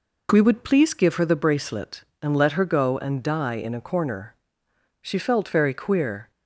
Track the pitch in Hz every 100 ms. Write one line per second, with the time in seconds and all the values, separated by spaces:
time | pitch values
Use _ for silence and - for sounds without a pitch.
0 | _ _ - 208 214 233 - 277 311 -
1 | 175 170 165 160 160 143 - 107 - -
2 | _ _ 151 147 147 151 185 156 131 131
3 | 139 139 135 160 131 117 113 117 - 180
4 | 151 98 107 _ _ _ _ _ _ _
5 | - 190 - 240 - 165 143 131 - 190
6 | 131 104 - _